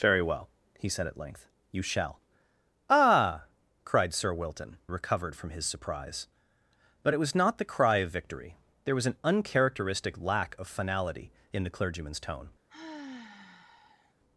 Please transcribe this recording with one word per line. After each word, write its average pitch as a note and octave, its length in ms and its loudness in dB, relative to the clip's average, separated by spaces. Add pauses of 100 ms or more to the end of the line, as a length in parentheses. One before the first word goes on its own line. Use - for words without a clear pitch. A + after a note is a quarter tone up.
"Very G2 220 6
well," D#2+ 260 -2 (300)
he G2+ 100 -4
said F#2 160 -4
at - 140 -10
length. - 280 -12 (240)
"You F#2 120 -4
shall!" - 360 -2 (720)
"Ah!" F3 540 6 (420)
cried F#2 300 4
Sir F#2+ 180 0
Wilton, E2 440 -6 (120)
recovered F2 460 -2
from E2 160 -10
his D#2 160 -6
surprise. - 600 -8 (760)
But D3 100 4
it D3+ 60 0
was D3 160 -2
not F#3 240 2
the G#3+ 60 -2
cry A2+ 320 4
of F#2+ 120 2
victory; D#2+ 480 -8 (280)
there C3+ 100 2
was B2 100 0
an B2 180 0
uncharacteristic C3 920 2
lack F#2 400 -2
of F#2+ 100 -10
finality F#2+ 640 -4 (200)
in G2 100 -2
the F2+ 80 -2
clergyman's E2 500 -4
tone. D2 300 -8 (1900)